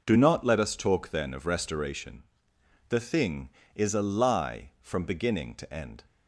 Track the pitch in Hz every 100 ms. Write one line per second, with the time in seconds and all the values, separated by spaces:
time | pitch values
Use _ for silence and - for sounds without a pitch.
0 | - 113 143 170 123 110 104 - 104 90
1 | - 80 69 67 76 87 - 78 71 -
2 | - 60 _ _ _ _ _ _ _ 120
3 | 117 165 110 71 67 _ _ - 104 104
4 | 101 101 127 107 67 57 57 _ - 92
5 | 87 82 120 98 62 - - 78 65 55
6 | _ _